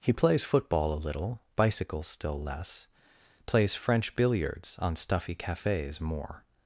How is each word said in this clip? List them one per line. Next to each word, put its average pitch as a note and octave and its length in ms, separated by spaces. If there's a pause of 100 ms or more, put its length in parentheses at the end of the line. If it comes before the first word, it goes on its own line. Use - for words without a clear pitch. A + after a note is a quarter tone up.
He - 100
plays E3 320
football D#2 500
a - 20
little, D#2 460 (140)
bicycles G#2 520
still D2 340
less; C#2+ 460 (580)
plays G#2+ 300
French - 400
billiards A#2 640
on E2+ 160
stuffy F2 400
cafes E2 680
more. D#2+ 420 (220)